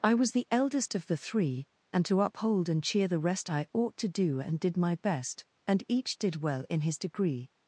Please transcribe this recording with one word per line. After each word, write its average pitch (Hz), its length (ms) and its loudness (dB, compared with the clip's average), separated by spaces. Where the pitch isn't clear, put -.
I 220 120 6
was 233 160 2
the 247 180 0
eldest 262 460 0
of 180 100 -4
the 170 100 0
three, 139 520 -2
And 180 120 4
to 196 160 2
uphold 202 480 0
and 160 140 2
cheer 196 240 2
the 175 120 0
rest 175 320 -2
I 151 240 0
ought 233 240 -2
to 226 100 -4
do 165 320 0
and 160 220 -4
did 180 160 0
my 175 180 2
best, 160 500 -4
And 196 220 2
each 247 300 -2
did 160 220 -2
well 139 280 -2
in 160 140 0
his 160 160 0
degree. 151 520 -2